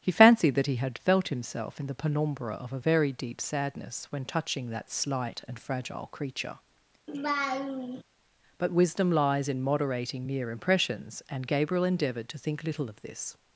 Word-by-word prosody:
He 185 Hz, -, +2 dB
fancied 220 Hz, -, +10 dB
that 135 Hz, -, +3 dB
he 135 Hz, -3 st, 0 dB
had 125 Hz, -1 st, -3 dB
felt 185 Hz, 0 st, +4 dB
himself 120 Hz, -3 st, -6 dB
in 145 Hz, -, -5 dB
the 140 Hz, -, -5 dB
penumbra 145 Hz, -5 st, -2 dB
of 125 Hz, 0 st, -10 dB
a 135 Hz, -, -4 dB
very 155 Hz, +1 st, +4 dB
deep 125 Hz, -2 st, -8 dB
sadness 140 Hz, -4 st, -4 dB
when 145 Hz, -2 st, -5 dB
touching 140 Hz, -3 st, -3 dB
that 115 Hz, -1 st, -7 dB
slight 130 Hz, -4 st, -2 dB
and 125 Hz, -, -9 dB
fragile 130 Hz, -2 st, -6 dB
creature. 135 Hz, -3 st, -6 dB, 2.0 s
But 180 Hz, 0 st, 0 dB
wisdom 180 Hz, +1 st, +4 dB
lies 140 Hz, -2 st, +3 dB
in 130 Hz, -2 st, -2 dB
moderating 130 Hz, -2 st, -1 dB
mere 130 Hz, -3 st, -3 dB
impressions, 120 Hz, -, +1 dB
and 130 Hz, -2 st, -6 dB
Gabriel 150 Hz, +7 st, +2 dB
endeavoured 145 Hz, -11 st, -1 dB
to -, -, -8 dB
think 150 Hz, +2 st, -5 dB
little 155 Hz, -4 st, -3 dB
of 105 Hz, -, -16 dB
this. -, -, -8 dB
140 Hz, 165 wpm, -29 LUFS, 125-155 Hz, 2.0 s, fancied